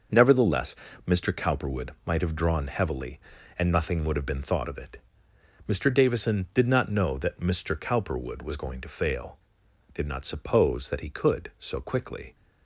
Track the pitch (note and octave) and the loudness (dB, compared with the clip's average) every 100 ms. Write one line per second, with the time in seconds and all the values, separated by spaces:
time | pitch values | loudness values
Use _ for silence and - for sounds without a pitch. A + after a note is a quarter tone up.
0 | _ G2 B2 C3 G#2+ C2+ A#1+ - - - | _ 6 8 8 6 2 -2 -10 -18 -12
1 | - F2+ - - E2+ C#2+ C#2 C2 - - | 0 2 2 -2 -2 -2 -4 -6 -8 -10
2 | - E2+ F2 D#2+ E2+ D#2+ C#2+ - E2+ C2+ | -2 -2 -2 0 0 0 -2 -2 -2 -2
3 | C2 C2+ - - - - F2 E2+ D#2 E2+ | -6 -12 -20 -20 -16 -2 2 2 0 -2
4 | D#2 D2+ C#2+ C#2 - E2+ E2 C#2 B1+ - | 0 -2 -2 -6 -2 -2 -2 -10 -14 -18
5 | _ _ _ _ _ _ - G#2 C#3 C3 | _ _ _ _ _ _ -4 0 2 4
6 | C3 A#2 - G#2 F2+ - B2 C3 F#2+ G#2 | 4 2 0 0 0 0 4 2 2 0
7 | E2 C2+ F2 - F2 F2+ - - - A#2+ | 0 0 -4 -2 0 0 0 -6 -2 -2
8 | F#2+ B1+ A#1+ A#1+ - D2 C2 C2 - - | -2 -6 -6 -8 -8 -6 -6 -8 -10 -4
9 | E2 B1 A#1 - _ _ _ _ _ - | -2 -2 -8 -16 _ _ _ _ _ -6
10 | D2+ C2 - - - A#2 D#2 B1 - - | -4 -2 -4 -6 2 4 4 2 -6 -6
11 | D#2 - D#3 - - _ - B1 - B2+ | -6 -2 0 0 -8 _ -8 -8 -4 -4
12 | - - - _ _ _ | -4 -14 -16 _ _ _